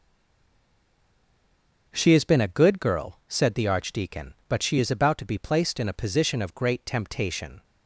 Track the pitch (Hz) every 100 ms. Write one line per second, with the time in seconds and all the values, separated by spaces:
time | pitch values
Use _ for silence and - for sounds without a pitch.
0 | _ _ _ _ _ _ _ _ _ _
1 | _ _ _ _ _ _ _ _ _ -
2 | 170 160 - 156 101 - 170 196 120 85
3 | - - _ - 127 107 107 92 - 117
4 | 92 - 69 - _ - - 147 117 110
5 | 143 156 101 107 - 156 170 - 110 -
6 | 107 123 160 127 95 - 123 123 - 120
7 | 98 - 98 - 76 67 _ _